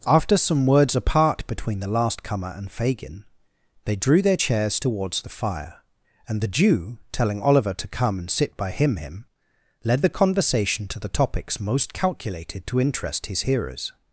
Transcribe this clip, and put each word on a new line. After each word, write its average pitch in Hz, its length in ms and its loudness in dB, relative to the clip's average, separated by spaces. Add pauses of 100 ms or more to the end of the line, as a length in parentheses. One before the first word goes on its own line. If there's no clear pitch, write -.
After 156 300 4
some 147 300 2
words 139 300 6
apart 156 500 2
between 107 340 -4
the 98 100 -4
last 113 340 0
comer 92 340 -6
and 98 140 -10
Fagin, 113 540 -4 (600)
they 107 100 0
drew 143 280 4
their 190 140 4
chairs 107 440 0
towards 101 460 -2
the - 60 -12
fire; 85 520 -6 (480)
and 107 100 -2
the 104 140 -2
Jew, 120 460 2 (120)
telling 104 300 0
Oliver 120 320 4
to - 140 -8
come 104 320 -2
and 87 100 -8
sit - 280 -2
by 98 120 -4
him 127 280 0
him, 78 280 -10 (580)
led 127 200 2
the 170 100 2
conversation 127 760 0
to - 100 -10
the - 160 -8
topics - 460 -2
most 107 320 -2
calculated 95 760 -4
to 123 140 0
interest - 460 -2
his - 160 -4
hearers. 92 500 -2 (200)